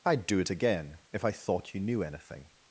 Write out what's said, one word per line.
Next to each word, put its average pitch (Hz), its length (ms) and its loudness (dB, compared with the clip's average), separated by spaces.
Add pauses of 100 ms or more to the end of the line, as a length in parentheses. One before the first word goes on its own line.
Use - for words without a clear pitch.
I'd 143 220 4
do 101 140 4
it 90 100 2
again 85 480 0 (160)
if 104 100 -4
I 113 60 4
thought - 460 -4
you 101 40 -4
knew 107 220 0
anything." 73 520 -10 (180)